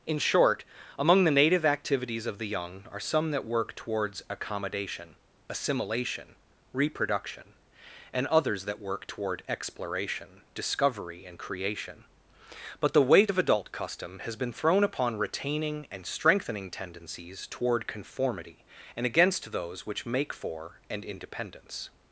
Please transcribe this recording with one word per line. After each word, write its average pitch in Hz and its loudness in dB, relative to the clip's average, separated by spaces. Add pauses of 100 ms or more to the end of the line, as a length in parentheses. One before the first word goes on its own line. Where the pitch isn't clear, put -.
In 156 -2
short, 143 4 (320)
among 175 8
the 147 6
native 165 6
activities 127 0
of 107 -4
the 110 -4
young 95 -6
are 101 -8
some 160 0
that 139 -2
work 113 0
towards 107 -2
accommodation, 98 -4 (320)
assimilation, 117 -2 (380)
reproduction, 127 -2 (580)
and 127 0
others 123 2
that 101 -4
work 98 -4
toward 92 -4
exploration, 92 -6 (140)
discovery 95 -2
and 87 -14
creation. 98 -6 (720)
But 147 2
the 151 10
weight 180 8
of 185 0
adult 127 2
custom 92 -6
has 110 -6
been 120 -4
thrown 185 4
upon 123 0
retaining 151 -4
and 98 -10
strengthening 107 0
tendencies 87 -10
toward 120 0
conformity, 101 -4 (320)
and 120 -2
against 160 2
those 90 -4
which 104 -6
make 131 -2
for 82 -8 (100)
and 104 -6
independence. - -10 (220)